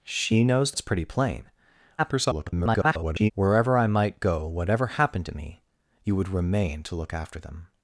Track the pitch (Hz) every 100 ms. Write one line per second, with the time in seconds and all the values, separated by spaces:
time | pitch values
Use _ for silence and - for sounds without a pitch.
0 | - - - 110 123 127 139 - - 95
1 | 80 - 131 62 - _ _ _ _ -
2 | 156 135 - 78 - 87 110 107 151 82
3 | 80 78 107 - 98 110 120 127 113 104
4 | 104 - 98 82 82 85 87 113 127 -
5 | 147 95 78 73 73 - _ _ _ _
6 | - 95 92 92 87 104 90 73 78 85
7 | 80 82 78 82 73 78 82 _